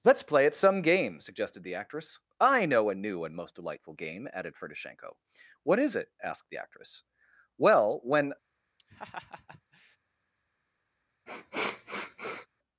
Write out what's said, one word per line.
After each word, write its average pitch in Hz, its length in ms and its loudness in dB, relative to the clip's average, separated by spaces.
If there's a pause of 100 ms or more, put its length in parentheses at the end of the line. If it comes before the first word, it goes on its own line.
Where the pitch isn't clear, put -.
"Let's - 200 6
play 143 240 4
at 151 80 2
some 196 260 4
game!" 151 380 2
suggested 101 420 -8
the 87 140 -10
actress. 123 440 -12 (200)
"I 247 260 4
know 117 240 4
a 98 60 -2
new 95 280 -6
and 80 120 -10
most 85 180 -12
delightful 82 400 -12
game, 85 400 -10
added 92 220 -10
Ferdishenko. - 640 -16 (440)
"What 170 160 2
is 262 180 0
it?" - 240 -4
asked - 300 -10
the - 80 -12
actress. - 480 -14 (540)
"Well, 143 440 4
when 143 300 0 (4000)